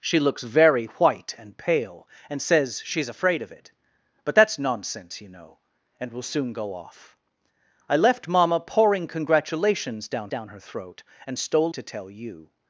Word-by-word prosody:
She 165 - +2
looks 145 -2 0
very 135 0 +5
white 110 - 0
and 105 -3 -20
pale, - - -2 0.2
and 145 -1 -6
says 140 - +2
she's 150 -6 -3
afraid 175 +9 0
of - - -12
it; - - -21 0.5
but - - -4
that's 215 -5 +7
nonsense, 115 -8 -5
you 105 - -18
know, 85 -3 -22 0.4
and 125 -1 -8
will 125 +1 -9
soon 125 -2 -4
go 105 -4 -7
off. 90 -2 -17 0.7
I 145 - +3
left 245 -1 +3
mamma 170 -2 +3
pouring 200 -2 +2
congratulations 160 - -1
down 105 -3 -7
down 110 +1 -8
her 105 0 -18
throat, 90 -1 -13 0.2
and 130 -1 -8
stole 160 +5 0
to 165 - -8
tell 95 - -12
you." 100 -7 -14
135 Hz, 170 wpm, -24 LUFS, 105-165 Hz, 0.7 s, that's